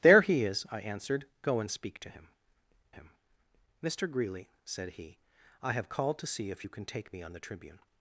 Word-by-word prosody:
'There 215 +4 +14
he 180 - +4
is,' 100 0 0
I 110 - -5
answered, 110 +7 -3 0.2
'go 130 -5 +2
and 105 -1 -3
speak - - -5
to - - -11
him - - -20 0.6
him.' - - -20 0.7
'Mister 165 +4 -1
Greeley,' 120 - -3
said 90 -1 -5
he, 80 -3 -15 0.4
'I - - +1
have - - -2
called 150 +3 0
to 165 - -8
see 110 -9 -2
if 95 - -8
you 100 - -9
can 105 - -11
take 105 -3 -8
me 90 - -9
on 85 +1 -12
the 85 - -12
Tribune.' - - -13
110 Hz, 210 wpm, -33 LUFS, 95-145 Hz, 0.7 s, There